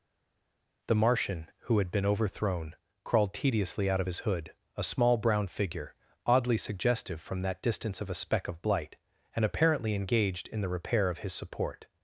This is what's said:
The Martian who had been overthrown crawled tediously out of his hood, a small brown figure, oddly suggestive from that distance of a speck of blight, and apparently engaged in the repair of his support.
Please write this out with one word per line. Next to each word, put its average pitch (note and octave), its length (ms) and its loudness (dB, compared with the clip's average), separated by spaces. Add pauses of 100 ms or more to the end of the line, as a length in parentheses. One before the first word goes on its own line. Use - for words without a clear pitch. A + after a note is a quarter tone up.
(880)
The A2+ 60 4
Martian G#2+ 540 2 (120)
who A2+ 180 2
had F#2+ 140 2
been G2 120 2
overthrown G2 680 0 (300)
crawled G#2 300 2
tediously G#2 540 0
out F#2+ 120 2
of F2+ 80 -2
his F2+ 140 -2
hood, F2 340 -2 (220)
a - 80 -2
small B2 340 2
brown G#2 300 0
figure, E2+ 460 -6 (320)
oddly A#2+ 320 4
suggestive G#2+ 600 0
from F#2 220 -6
that F#2+ 200 -2
distance A2 380 0
of F#2+ 100 -6
a F#2 40 -4
speck - 340 0
of E2+ 140 -8
blight, F#2 340 0 (400)
and A2 80 2
apparently A2 500 0
engaged G2 540 0
in A2 140 -4
the G2 60 -2
repair F#2 420 0
of E2+ 100 -6
his F#2+ 140 -4
support. - 520 -4 (180)